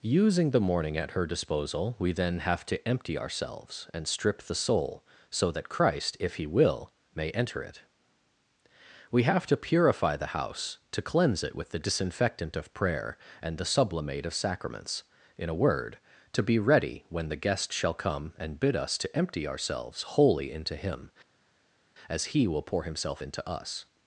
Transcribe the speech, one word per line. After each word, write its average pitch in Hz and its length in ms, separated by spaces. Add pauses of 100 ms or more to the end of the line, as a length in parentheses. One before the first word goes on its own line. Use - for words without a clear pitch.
Using 175 460
the 123 100
morning 87 380
at 78 140
her 90 160
disposal, 80 720
we 90 120
then 87 280
have 87 260
to - 220
empty 113 320
ourselves, - 760
and 80 140
strip - 340
the - 140
soul, - 480 (260)
so - 220
that - 180
Christ 87 500
if - 180
He 78 100
will 80 440 (220)
may 78 180
enter 110 300
it; - 200 (1300)
we 120 120
have 170 220
to 143 100
purify 139 600
the 69 100
house, - 520 (120)
to - 120
cleanse 151 400
it - 100
with - 160
the - 80
disinfectant 92 800
of - 180
prayer 73 420 (280)
and 80 160
the 90 60
sublimate 78 600
of 85 80
Sacraments; - 680 (340)
in 85 120
a 82 40
word, 82 460 (340)
to - 80
be 113 160
ready 107 520
when 82 200
the 78 60
Guest 95 360
shall 85 220
come 78 460
and 80 200
bid 135 180
us 69 220
to - 180
empty 90 320
ourselves 62 540
wholly 76 500
into 78 240
Him, 76 340 (960)
as - 180
He 143 200
will 76 160
pour 87 220
Himself 78 400
into - 260
us. - 380 (200)